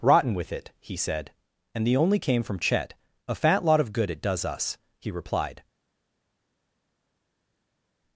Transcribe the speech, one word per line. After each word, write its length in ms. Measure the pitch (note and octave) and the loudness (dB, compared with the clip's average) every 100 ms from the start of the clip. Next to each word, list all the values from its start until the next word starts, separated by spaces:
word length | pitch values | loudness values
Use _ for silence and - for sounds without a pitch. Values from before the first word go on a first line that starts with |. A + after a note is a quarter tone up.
"Rotten 320 | A#2+ E3 C3 | 6 4 4
with 180 | F#2+ E2 | -4 -4
it," 200 | D2+ - _ | -8 -10 _
he 180 | - F#2 | -10 -6
said. 340 | - D#2 D2+ _ _ _ _ | -4 -4 -6 _ _ _ _
And 100 | A#2 | -2
the 100 | A2+ | 2
only 220 | B2+ F3 G3+ | 4 4 2
came 240 | - B2 | 2 0
from 160 | A#2 F#2+ | 0 -4
Chet: 380 | - A2+ C#2 - _ _ - | 0 -2 -2 -14 _ _ -8
"A 80 | |
fat 280 | A#2 D#3 G3 | 0 2 2
lot 160 | E3+ D#3 | 4 2
of 140 | A#2+ | 2
good 160 | G#2 G2 | -2 -2
it 140 | D#2+ | -2
does 200 | G#2 F#2 | -2 -2
us!" 360 | E2 C#2 - - _ _ | -4 -4 -8 -8 _ _
he 140 | A2 | -8
replied. 500 | F2 - F#2 D2 - _ _ _ _ _ _ _ _ _ _ _ _ _ _ _ _ _ _ _ _ _ _ _ _ _ | -6 -2 -2 -2 -8 _ _ _ _ _ _ _ _ _ _ _ _ _ _ _ _ _ _ _ _ _ _ _ _ _